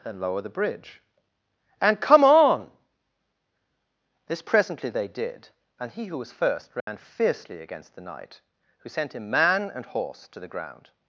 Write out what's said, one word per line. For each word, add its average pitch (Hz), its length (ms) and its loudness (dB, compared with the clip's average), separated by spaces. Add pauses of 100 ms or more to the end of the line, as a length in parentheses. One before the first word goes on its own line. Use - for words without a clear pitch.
And 107 160 -10
lower 92 220 -4
the 101 80 -12
bridge, - 520 -8 (760)
and 208 200 2
come 285 240 8
on! 269 460 6 (1600)
This 165 140 -6
presently 175 480 0
they 107 180 -4
did, 98 420 -10 (300)
and 120 120 -8
he 226 140 -10
who 175 120 -10
was 123 140 -10
first, - 440 -4
ran 107 220 -10
fiercely - 640 -4
against 80 340 -14
the 95 60 -16
knight, 82 400 -14 (380)
who - 100 -18
sent 147 260 -8
him 107 160 -12
man 175 440 0
and 123 120 -10
horse - 420 -8
to - 120 -16
the 90 80 -12
ground. 78 420 -10 (180)